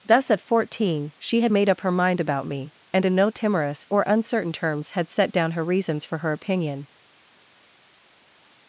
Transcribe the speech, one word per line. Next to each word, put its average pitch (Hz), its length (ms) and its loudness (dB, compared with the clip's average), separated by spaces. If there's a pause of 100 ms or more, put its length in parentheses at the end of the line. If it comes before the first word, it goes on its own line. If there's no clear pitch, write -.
Thus 247 280 4
at 196 100 2
fourteen 170 760 -2
she - 240 0
had 226 120 2
made 202 180 4
up 185 120 2
her 190 100 0
mind 180 300 2
about 143 260 -2
me, 143 260 -8 (200)
and 190 120 2
in 185 100 2
no 202 160 4
timorous 165 580 -2
or 202 180 2
uncertain 214 460 0
terms 151 400 -4
had 175 180 -4
set - 240 -2
down 165 200 0
her 165 120 -4
reasons 170 400 -2
for 160 140 -8
her 156 140 -2
opinion. 147 540 -4 (1800)